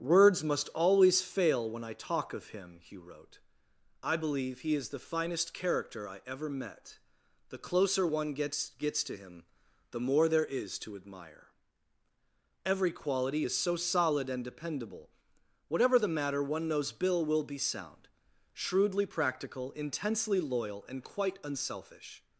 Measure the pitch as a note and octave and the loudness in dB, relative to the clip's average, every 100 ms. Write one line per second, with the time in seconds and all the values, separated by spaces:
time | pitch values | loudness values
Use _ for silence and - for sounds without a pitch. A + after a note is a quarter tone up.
0 | A#2+ F3+ G3+ F3+ D3+ C#3+ - - F3 G3 | 8 10 10 8 0 -2 -2 2 4 8
1 | F#3 F3+ - - E3+ C3 A2+ A#2 A2+ A2 | 8 6 0 2 4 4 0 -4 -8 -10
2 | - E3 - A2 - G#2+ F2+ E2+ - F#2+ | -2 -2 -2 -8 -8 -12 -12 -18 -16 -16
3 | E2+ D#2 D#2+ - _ _ _ _ - _ | -14 -18 -18 -20 _ _ _ _ -20 _
4 | C#3 D#3+ D#3 C#3+ C3 B2 D#3+ D3+ B2 C3 | -4 -2 0 -2 -2 -4 -2 -2 -2 -8
5 | - E3 E3+ E3 - - F3+ C#3+ - A2+ | -4 -4 -2 -4 -4 -4 -2 -2 -2 -10
6 | G2+ G2 - C3+ D3+ C#3 A2+ - - - | -10 -10 -10 -8 -6 -6 -8 -12 -20 -20
7 | _ _ _ _ _ B2+ - F3+ G3 - | _ _ _ _ _ -14 -2 2 2 2
8 | F3 D3+ D3+ C#3 C#3+ - - - D3 D3 | 0 0 -2 -2 -4 -4 -8 -4 -2 -2
9 | - G2+ F#2+ F2 - _ _ _ _ A#2+ | -4 -8 -10 -16 -20 _ _ _ _ -4
10 | B2 C#3+ D#3+ D#3 D#3 C3+ G2+ - - G2+ | 2 4 4 4 2 -2 -4 -8 -8 -12
11 | F#2+ F#2+ E2 D2+ - _ _ _ _ _ | -12 -14 -16 -18 -20 _ _ _ _ _
12 | _ _ _ _ _ _ F#3 F#3+ F#3 E3 | _ _ _ _ _ _ -2 2 0 0
13 | D3 C3 C3 D3+ C3+ - F3 F3 - F3+ | -2 0 0 0 -2 -2 -2 -2 0 2
14 | E3 D3 C3 B2+ B2 - E3 D3 A2 F2 | 2 2 0 -4 -6 -10 -8 -6 -8 -12
15 | D2+ _ _ _ _ _ _ E3+ B3 B3 | -16 _ _ _ _ _ _ 2 4 4
16 | G3+ D#3+ C#3+ C#3 C#3 D#3 E3 D3+ C#3 - | 4 0 0 0 0 -2 0 0 -2 -2
17 | F#3 F3 D3+ D#3 C3+ C#3+ - G#2 E2 D#2 | 0 2 2 0 0 -4 -4 -4 -10 -16
18 | - _ _ _ _ - - F#3 G3+ F#3+ | -20 _ _ _ _ -10 0 4 4 2
19 | G3+ - C3+ - C3 C3+ B2+ D3+ D3 - | 0 2 0 0 -8 -6 -6 -4 -4 -2
20 | G#3 A3 - F#3+ D3+ B2 G#2+ G2+ - C3 | -2 -2 0 0 2 0 -2 -6 -8 -10
21 | - - G3 F#3+ C#3+ C#3 - G2+ - E2+ | -8 -2 -2 -2 -8 -6 -4 -6 -10 -18
22 | - - _ | -18 -18 _